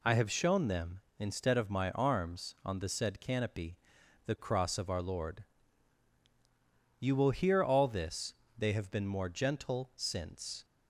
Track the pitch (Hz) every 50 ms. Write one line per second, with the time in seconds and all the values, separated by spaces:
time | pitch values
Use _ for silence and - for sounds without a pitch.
0 | _ 117 117 117 117 101 - - - 170 190 196 160 107 92 87 82 85 90 92
1 | _ _ _ - 107 101 - - - 127 127 120 107 95 101 95 95 92 - -
2 | 123 139 131 98 87 82 87 90 - - - _ - 95 98 95 98 92 - -
3 | 113 104 95 - - - 131 127 123 - _ 90 85 82 87 _ _ _ _ -
4 | - _ _ _ _ - 110 - - - 113 95 90 87 - - 92 90 92 90
5 | 90 92 95 90 80 80 - - 107 _ _ _ _ _ _ _ _ _ _ _
6 | _ _ _ _ _ _ _ _ _ _ _ _ _ _ _ _ _ _ _ _
7 | 123 131 135 135 139 139 123 - 180 185 190 190 185 127 131 139 143 127 110 95
8 | 80 80 - - - - - _ _ _ _ - 107 107 101 110 101 95 - 107
9 | 101 98 98 98 95 90 87 - 131 135 151 143 - - 127 123 131 - _ -
10 | - - - 95 80 92 90 - - - - - - _ _ _ _